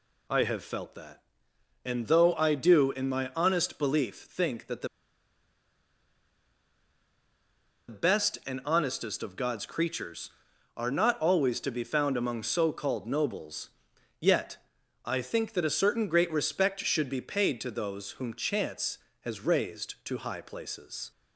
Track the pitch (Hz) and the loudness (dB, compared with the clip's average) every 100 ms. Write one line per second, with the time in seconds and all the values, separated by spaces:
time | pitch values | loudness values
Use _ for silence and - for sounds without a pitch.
0 | _ _ _ 135 113 107 - 107 90 - | _ _ _ 0 2 0 -4 -6 -6 -12
1 | 78 73 _ _ _ _ _ _ 127 123 | -16 -18 _ _ _ _ _ _ -4 -4
2 | 110 165 170 165 156 143 165 165 135 135 | 4 6 8 6 2 4 8 8 6 2
3 | 135 131 131 160 180 185 - - 139 151 | 0 0 -2 0 2 2 -2 -2 0 2
4 | 113 - - - 170 117 - 120 127 _ | 0 -6 -14 -2 -2 -2 -6 -6 -6 _
5 | _ _ _ _ _ _ _ _ _ _ | _ _ _ _ _ _ _ _ _ _
6 | _ _ _ _ _ _ _ _ _ _ | _ _ _ _ _ _ _ _ _ _
7 | _ _ _ _ _ _ _ _ - 104 | _ _ _ _ _ _ _ _ -16 0
8 | 170 208 - - 139 131 135 165 143 - | 2 2 0 -4 -8 -6 2 2 2 -2
9 | 113 - 107 92 123 113 - - 165 - | -6 -6 -8 -2 -2 -2 -6 -2 -2 -2
10 | 90 85 - _ _ _ _ - 120 147 | -8 -10 -14 _ _ _ _ -6 -2 2
11 | 220 233 160 180 135 120 139 120 117 151 | 2 2 2 4 2 0 -4 -4 -2 0
12 | 147 127 120 117 107 - 165 - 143 117 | 2 0 0 -2 -4 0 0 0 -2 -2
13 | 117 143 143 98 78 - - _ _ _ | -2 -2 0 -2 -10 -12 -14 _ _ _
14 | _ _ 170 160 - - _ _ _ _ | _ _ 2 2 0 -16 _ _ _ _
15 | - 131 127 226 226 185 160 - 202 226 | -4 -4 0 -2 0 0 0 2 2 2
16 | 208 165 170 156 - - 190 190 - - | 2 2 4 0 -2 0 0 0 -2 -2
17 | 139 131 - 202 190 120 131 113 104 98 | 0 -4 -4 0 0 0 -6 -4 -4 -6
18 | 98 - 123 110 - 208 143 95 - - | -10 -6 -6 -4 -2 -2 -2 -4 -6 -8
19 | _ _ 120 104 120 160 101 85 - - | _ _ -8 -4 2 2 0 -8 -12 -12
20 | - 123 123 90 - 92 76 - 71 - | -6 -6 -4 -6 -8 -10 -10 -12 -12 -12
21 | - _ _ | -12 _ _